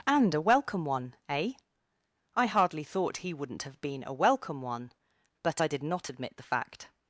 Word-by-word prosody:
"And 270 - +6
a 150 - +2
welcome 225 - +4
one, 130 -2 -3
eh?" 150 - 0 0.8
I 245 - +5
hardly 180 -8 +3
thought 185 +5 -2
he 180 -1 -5
wouldn't 145 -5 -7
have 135 +1 -13
been 140 -3 -5
a 135 - -7
welcome 160 - +3
one, 120 -1 -7 0.5
but 165 -1 +1
I 160 - +4
did 145 -1 -4
not 175 +1 -3
admit 130 -3 -9
the - - -16
fact. - - -3
150 Hz, 185 wpm, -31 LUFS, 135-185 Hz, 0.8 s, And